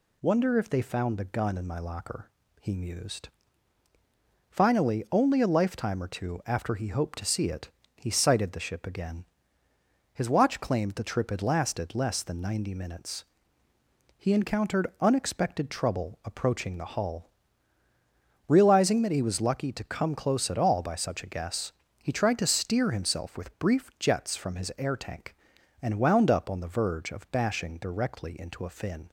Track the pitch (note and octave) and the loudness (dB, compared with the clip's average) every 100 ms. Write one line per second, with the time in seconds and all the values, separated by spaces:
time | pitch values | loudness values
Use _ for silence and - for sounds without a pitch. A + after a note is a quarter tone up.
0 | _ _ D3 A3+ B3+ A#3+ G#3 C3+ - A#2+ | _ _ 2 2 4 2 2 -2 0 -2
1 | A#2+ G#2 F#2+ A2+ G#2 F#2 F2+ E2+ E2+ E2+ | 0 -2 -4 -2 0 -2 -4 -6 -6 -8
2 | - - - _ _ _ - F#2+ F2+ F2 | -10 -12 -14 _ _ _ -6 -4 -6 -8
3 | G2 - - _ _ _ _ _ _ _ | -10 -12 -16 _ _ _ _ _ _ _
4 | _ _ _ _ _ - G3+ A#3 C3 A2 | _ _ _ _ _ 4 4 6 4 0
5 | - G3 C#4 C4+ A3 D#3 F#3 - G#2 F#2+ | 2 2 4 4 4 4 2 0 -2 -2
6 | F2+ - F2+ F2 - A#2+ - G#2 G#2+ A#2 | -6 -6 -6 -6 -2 -2 -2 -4 -2 -2
7 | D3+ - - - E3 - - _ _ _ | -2 -4 -4 0 -2 -4 -10 _ _ _
8 | A#2 - D3+ A#2+ G2 E2+ - E2+ - F#2 | -4 2 4 4 2 -4 -8 -8 -8 -8
9 | E2 E2 - _ _ _ _ _ _ _ | -8 -10 -14 _ _ _ _ _ _ _
10 | _ - A#2+ D#3 C4 - - B2 G2+ - | _ -6 0 4 4 2 -2 0 0 -4
11 | G#2+ - A2+ G2 G2+ D#3+ - - E2+ A2+ | -2 -2 -2 -2 0 2 0 -4 -6 -2
12 | C3 - - F2 F#2+ G#2+ G2+ F#2 F2+ E2+ | -2 -4 -6 -6 -4 -4 -4 -6 -8 -10
13 | - - - _ _ _ _ _ _ _ | -12 -12 -14 _ _ _ _ _ _ _
14 | _ _ G3 G#3 G3+ G#3+ G#3 F#3+ F#3 _ | _ _ 2 2 2 -2 0 0 0 _
15 | G3 C4 - - - - C#3 - B2+ F#2 | 4 4 0 -4 -4 -2 -6 0 0 0
16 | E2+ - - - C3 A#2 G2 F2 D#2+ - | -6 -10 -14 -2 0 0 -4 -8 -6 -4
17 | G2 E2 - _ _ _ _ _ _ _ | -4 -6 -12 _ _ _ _ _ _ _
18 | _ _ _ _ - D#3+ G3+ F#3+ F#3+ A3 | _ _ _ _ 6 8 10 8 6 2
19 | A3+ D3 A2+ G2+ A2+ B2+ C#3 - G#2 - | 2 2 0 2 0 0 -4 -8 -10 -2
20 | D#3+ D3 C#3+ C3 - F#2 F3+ F2+ E2+ E2 | -2 -2 -2 -2 -2 0 2 2 -2 -6
21 | - F2 F#2 F2+ E2 - - _ _ _ | -6 -8 -8 -8 -6 -6 -8 _ _ _
22 | - - G#3+ A#3+ F3+ - - A#3 A#3+ A2+ | -6 2 2 2 0 0 0 0 2 0
23 | F2+ - - - F2 _ E3+ B3+ - _ | -2 -2 -6 -10 -12 _ 2 2 0 _
24 | - G2 - - F#2+ F2+ F#2 - C3+ C3 | 0 0 -2 -6 -6 -6 -8 -4 -4 -4
25 | - - - _ _ _ _ _ A#2+ G#2 | -8 -12 -16 _ _ _ _ _ -2 2
26 | C3 A3 F#3+ G#2 - F#2+ F2 A#2 G#2+ D#2+ | 4 6 6 4 2 -6 -2 0 0 -2
27 | - - - B2+ A2+ - E2+ E2 F#2+ F2+ | -6 -12 -4 0 0 -2 -6 -8 -6 -4
28 | F2+ - E2 E2 F2 - F2 - G#2 D#2+ | -4 -4 -12 -10 -12 -8 -10 -6 -8 -8
29 | E2 | -12